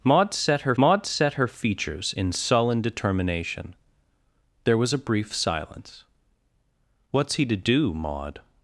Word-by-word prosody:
Maud 185 +10 +5
set 145 -2 +1
her 125 -3 +1
maud 185 +10 +5
set 145 -2 +1
her 130 -4 +1
features 115 -4 -3
in 95 -2 -2
sullen 120 +3 +2
determination. 95 -6 -3 0.9
There 115 -1 +4
was 125 +4 +1
a - - +2
brief 110 -4 -3
silence. - - -4 1.1
'What's 140 +1 0
he 150 -4 +2
to 110 -3 0
do, 120 - +2
Maud? 75 -2 -8
120 Hz, 140 wpm, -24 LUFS, 100-140 Hz, 1.1 s, Maud